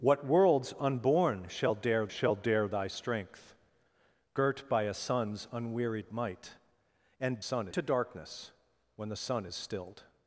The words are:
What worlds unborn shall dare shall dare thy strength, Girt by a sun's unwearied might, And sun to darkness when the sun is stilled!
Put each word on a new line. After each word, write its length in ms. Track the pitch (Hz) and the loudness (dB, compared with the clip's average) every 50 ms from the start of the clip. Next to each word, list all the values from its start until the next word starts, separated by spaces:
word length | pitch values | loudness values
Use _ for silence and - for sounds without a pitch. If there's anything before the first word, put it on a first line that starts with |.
What 240 | 117 131 143 139 143 | 6 6 4 4 4
worlds 480 | 131 151 180 196 185 151 135 127 - - - | 4 6 6 8 6 6 4 2 -4 -6 -2
unborn 680 | 143 139 135 123 117 131 147 175 180 151 107 95 90 | 0 0 0 2 4 4 4 6 4 2 0 -2 -6
shall 280 | 87 - - - 123 110 | -10 -4 0 0 0 0
dare 320 | 104 - 120 113 113 107 | 0 0 0 2 2 0
shall 300 | 98 - - - 120 107 | -2 -4 0 2 2 2
dare 340 | 101 - 117 110 107 107 98 | 2 2 2 2 2 2 0
thy 180 | 104 101 98 | -2 -4 -4
strength, 720 | 92 - - - 127 117 107 95 - - - - - - _ _ _ _ _ _ _ _ _ _ _ _ _ _ _ | -4 -8 -8 -4 -4 -4 -4 -4 -8 -14 -20 -20 -20 -20 _ _ _ _ _ _ _ _ _ _ _ _ _ _ _
Girt 360 | _ - 135 139 135 - - - | _ 2 2 2 0 -2 -4 0
by 160 | 127 110 107 | 0 0 0
a 100 | 104 98 | 0 -4
sun's 540 | - - - 127 123 113 104 104 101 - - | -6 -4 -2 0 0 0 -2 -4 -8 -10 -8
unwearied 640 | - 117 117 117 113 120 120 117 110 107 98 - | -8 -6 -6 -4 -2 -2 -2 -2 -2 -4 -8 -8
might, 420 | 104 117 120 104 92 - - - - _ _ _ _ _ _ _ _ _ _ _ _ _ | -6 -4 -4 -4 -6 -10 -16 -20 -20 _ _ _ _ _ _ _ _ _ _ _ _ _
And 240 | 131 127 127 110 | -2 -2 -2 -4
sun 300 | 98 - 135 120 104 92 | -4 -4 -4 -4 -4 -2
to 100 | - 180 | -4 -4
darkness 720 | 151 147 139 123 117 - - 87 76 - - - - - _ _ _ _ _ _ _ _ _ | 0 2 0 0 0 -2 -6 -16 -14 -14 -16 -16 -16 -18 _ _ _ _ _ _ _ _ _
when 140 | - 107 107 | -10 -8 -8
the 80 | 107 | -8
sun 300 | - - - 127 113 98 | -8 -4 -4 -4 -4 -4
is 100 | 90 92 | -6 -10
stilled! 480 | - - - 113 95 90 92 104 - - _ _ _ _ | -12 -10 -8 -8 -8 -8 -10 -16 -20 -20 _ _ _ _